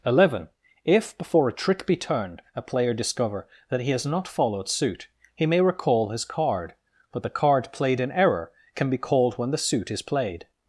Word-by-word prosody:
Eleven, -, -, +4 dB, 0.4 s
If, 220 Hz, 0 st, +3 dB
before 165 Hz, -5 st, +3 dB
a 115 Hz, -, -2 dB
trick 190 Hz, -, -1 dB
be 180 Hz, -3 st, +2 dB
turned, 90 Hz, -6 st, -4 dB, 0.2 s
a -, -, -5 dB
player 120 Hz, -2 st, 0 dB
discover 115 Hz, -3 st, -2 dB, 0.2 s
that 130 Hz, -2 st, -2 dB
he 135 Hz, -, -2 dB
has 130 Hz, 0 st, 0 dB
not 180 Hz, +6 st, -2 dB
followed 100 Hz, -3 st, -1 dB
suit, -, -, -1 dB, 0.3 s
he 160 Hz, -, +1 dB
may 170 Hz, +3 st, +4 dB
recall 175 Hz, -, +3 dB
his 115 Hz, +1 st, -3 dB
card; 100 Hz, -, -2 dB, 0.4 s
but -, -, -6 dB
the -, -, -4 dB
card 140 Hz, -5 st, +3 dB
played 130 Hz, -2 st, 0 dB
in 125 Hz, +1 st, -1 dB
error 85 Hz, -, +3 dB, 0.3 s
can 135 Hz, -, 0 dB
be 130 Hz, -, +1 dB
called 125 Hz, -1 st, +2 dB
when 120 Hz, +3 st, -3 dB
the 155 Hz, -, 0 dB
suit 155 Hz, -, -1 dB
is -, -, -4 dB
played. -, -, -3 dB
130 Hz, 195 wpm, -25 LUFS, 115-160 Hz, 0.4 s, Eleven